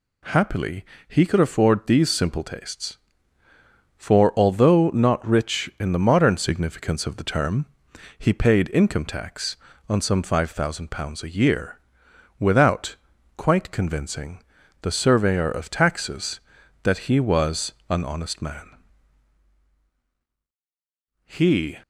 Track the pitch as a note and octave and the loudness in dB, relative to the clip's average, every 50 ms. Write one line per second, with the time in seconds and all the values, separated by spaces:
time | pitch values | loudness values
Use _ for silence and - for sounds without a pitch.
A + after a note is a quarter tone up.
0 | _ _ _ _ _ - - D#3 G#3 - - G2 C2 - E2+ F#2+ - _ - - | _ _ _ _ _ -2 0 0 0 0 -4 -6 -6 -6 -8 -10 -14 _ -20 -20
1 | _ _ - D3+ F3+ - - G3+ D#3 - - - A2 A2 A2 G#2 _ - A#2 C#3+ | _ _ 2 2 2 4 4 2 2 2 2 2 4 4 4 2 _ 2 2 2
2 | D#3+ - - - F#2+ E2+ - D#2+ D2+ - - - - - - _ - - - _ | 4 2 0 -2 -2 -2 -4 -6 -8 -8 -12 -14 -14 -16 -14 _ -14 -14 -14 _
3 | _ _ _ _ _ _ _ _ _ _ _ _ _ _ _ _ _ _ _ _ | _ _ _ _ _ _ _ _ _ _ _ _ _ _ _ _ _ _ _ _
4 | - - A2 G2+ G#2 G2+ - A2 G2+ G2 F#2+ G2+ A#2+ D#3 F3+ E3+ E3 - - A#2 | 0 4 4 6 6 4 4 4 2 2 4 4 4 6 6 4 2 2 0 2
5 | A#2 B2 A#2+ - - A2+ A2+ A2+ - - - - - - _ _ G#2 F#2+ F2+ F2 | 2 2 0 0 0 2 2 2 2 0 -8 -8 -8 -12 _ _ -4 -2 0 2
6 | F#2+ A2 C#3 F3 E3+ B2+ F#2 E2+ - - E2+ F2 E2+ D#2+ - - - - E2 D#2 | 2 4 4 4 4 4 2 0 -2 -4 -2 -2 -4 -6 -6 -6 -6 -4 -4 -4
7 | - - - - F2+ - - E2 D2 D2+ F#2+ C3+ D3 _ _ _ _ _ - - | -4 -8 -8 -8 -10 -6 -4 -2 -2 -2 -2 -4 -4 _ _ _ _ _ -20 -20
8 | - - - _ - A2 G#2+ - - A#2+ A2 G2+ F2+ - - E3 G#3 - - E2+ | -20 -20 -20 _ -2 -2 0 2 2 4 4 4 2 0 2 2 2 2 0 -4
9 | D#2 - - C2 - - _ - - - - _ _ - - _ _ - G#2+ G2+ | -6 -6 -10 -10 -12 -12 _ -10 -10 -10 -10 _ _ -20 -20 _ _ -4 -2 -2
10 | - - G#2 F#2+ F2+ - - E2 E2 D#2+ - - D2+ D2+ D#2 - E2 D#2 - - | 0 0 -2 -2 0 0 0 0 0 -2 -4 -6 -6 -6 -6 -8 -12 -12 -10 -10
11 | D2 D2 D2+ - - E2 E2+ F#2 A#2+ C#3+ E2+ - - - - _ _ _ _ _ | -10 -10 -10 -12 -14 -10 -2 0 2 2 2 0 -4 -14 -18 _ _ _ _ _
12 | _ _ _ _ _ _ _ _ G2+ G2 F#2+ B2 D3 A#2+ F#2+ - - - - _ | _ _ _ _ _ _ _ _ 0 2 4 4 4 4 2 -2 -8 -14 -16 _
13 | _ _ _ _ _ _ _ - - D#3+ E3 F#3 - - - - F#2+ E2 D#2+ D2+ | _ _ _ _ _ _ _ -4 -2 0 0 0 -2 -6 -6 -4 -4 -4 -4 -6
14 | C#2+ - - D2+ D2 D2 F2 F2+ _ _ _ _ _ _ _ _ - F#2+ - - | -8 -10 -12 -12 -12 -14 -16 -18 _ _ _ _ _ _ _ _ -6 -6 -4 0
15 | - C3 B2+ A2+ G#2 G2 F#2+ F2+ E2 D#2+ - - - - - - E3 E3+ - - | 2 4 4 4 4 2 0 0 0 -2 -4 -6 -10 -10 -2 0 0 0 0 -4
16 | - - C#2+ C2+ - - - - _ _ _ _ _ _ _ _ _ G2 F#2+ - | -10 -10 -10 -10 -10 -12 -12 -14 _ _ _ _ _ _ _ _ _ 0 0 0
17 | - - B2 C#3 C3 A2 F2 D#2+ D#2 D#2 E2 - - - _ _ _ _ F2 F2 | 0 0 0 0 2 2 2 2 0 0 -4 -6 -8 -10 _ _ _ _ -4 -4
18 | E2 C2 D2+ E2 E2 - - - - D2 C#2 - - - _ _ _ _ _ _ | -4 -6 -8 -8 -8 -10 -10 -10 -10 -12 -12 -14 -20 -20 _ _ _ _ _ _
19 | _ _ _ _ _ _ _ _ _ _ _ _ _ _ _ _ _ _ _ _ | _ _ _ _ _ _ _ _ _ _ _ _ _ _ _ _ _ _ _ _
20 | _ _ _ _ _ _ _ _ _ _ _ _ _ _ _ _ _ _ _ _ | _ _ _ _ _ _ _ _ _ _ _ _ _ _ _ _ _ _ _ _
21 | _ _ _ _ _ _ - - D#3+ F3+ D3 F#2 D#2+ D2 - - _ | _ _ _ _ _ _ -4 0 2 2 2 0 -2 -4 -10 -14 _